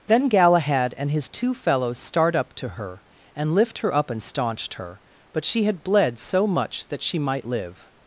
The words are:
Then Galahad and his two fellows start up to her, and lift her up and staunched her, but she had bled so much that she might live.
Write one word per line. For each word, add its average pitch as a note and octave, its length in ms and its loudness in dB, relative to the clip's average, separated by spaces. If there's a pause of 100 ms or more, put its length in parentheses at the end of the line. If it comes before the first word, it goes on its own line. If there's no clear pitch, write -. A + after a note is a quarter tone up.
Then B3 220 4
Galahad D#3 680 4
and C#3+ 140 -2
his D3 180 -2
two B3+ 240 -4
fellows B2+ 440 0
start E3 380 0
up C#3 180 -2
to - 160 -8
her, F#2+ 340 -10 (320)
and D#3 200 -2
lift A3+ 240 2
her G3 140 -2
up D3 180 0
and A2+ 120 -6
staunched - 520 -4
her, F#2 260 -12 (320)
but D#3 120 -4
she A3+ 200 0
had G3+ 200 -2
bled F3 340 2
so G3 300 0
much D3 400 -2
that C#3+ 140 -6
she - 160 -4
might C#3 280 -2
live. G2+ 460 -6 (160)